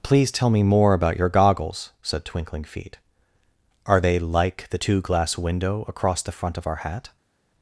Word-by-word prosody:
"Please 140 -2 +4
tell 125 -1 +1
me 105 -2 +3
more 100 0 +5
about 85 -2 +1
your 90 0 +1
goggles," 95 -4 +2
said - - -5
Twinkling 80 -3 -8
Feet. 80 - -14 0.9
"Are 100 -2 +4
they 90 0 +2
like 85 +2 -2
the - - -4
two 100 -2 0
glass 85 -2 -1
window 95 +5 -3
across 90 -3 -2
the - - -8
front 90 -1 -7
of 85 - -9
our 80 -1 -3
hat?" - - -9
90 Hz, 180 wpm, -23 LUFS, 85-100 Hz, 0.9 s, more